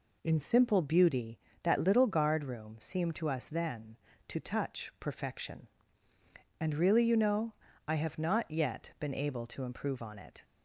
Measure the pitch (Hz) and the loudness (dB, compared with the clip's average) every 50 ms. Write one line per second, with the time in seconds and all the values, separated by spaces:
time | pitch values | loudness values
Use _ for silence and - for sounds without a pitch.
0 | _ _ _ _ - 165 160 151 - - - 240 254 240 214 190 156 135 156 175 | _ _ _ _ 0 0 2 2 2 4 6 6 6 6 4 2 2 4 6 6
1 | 180 170 131 127 113 113 117 _ _ _ _ _ - 175 147 - 160 180 202 247 | 6 6 4 0 -4 -6 -12 _ _ _ _ _ 0 0 2 4 4 4 4 4
2 | 262 220 - 165 151 151 156 156 147 135 123 113 107 107 110 110 - - - 185 | 4 4 4 2 2 2 2 0 -2 -4 -6 -6 -8 -12 -12 -8 -8 -4 0 0
3 | 175 165 156 - 165 151 135 123 - - 147 165 170 160 123 110 113 110 113 _ | 0 0 0 -2 -2 -2 -2 -2 -4 -4 -2 -2 -2 -2 -4 -6 -10 -14 -18 _
4 | _ _ - _ _ - - 160 - - 196 220 165 - - - - - _ _ | _ _ -20 _ _ -6 -6 -4 -4 -2 -2 -2 -2 -2 -6 -10 -10 -10 _ _
5 | - 151 - - - 131 - - - - - 85 - - _ _ _ _ _ _ | -6 -6 -4 -4 -6 -6 -6 -8 -10 -10 -10 -14 -14 -20 _ _ _ _ _ _
6 | _ _ _ _ _ _ _ - _ _ _ _ 165 160 147 147 170 190 214 240 | _ _ _ _ _ _ _ -20 _ _ _ _ -4 -2 0 2 2 4 4 4
7 | 233 226 233 226 220 208 208 208 226 226 - _ _ - _ - _ - 160 151 | 4 4 4 4 4 2 2 0 -2 -4 -8 _ _ -20 _ -14 _ -2 -2 0
8 | 156 156 - - 156 165 190 220 - - 156 160 151 123 107 - - - - _ | 0 -2 -2 -2 0 0 0 0 0 -2 -2 0 0 0 -2 -6 -12 -16 -10 _
9 | 156 143 - - 147 147 127 120 117 - - - 131 123 123 - - 143 135 123 | -6 -4 -2 -2 -2 -2 -2 -4 -6 -6 -6 -6 -6 -6 -6 -4 -4 -4 -4 -4
10 | 117 107 107 104 87 67 _ - - _ _ _ | -6 -10 -10 -12 -14 -12 _ -16 -16 _ _ _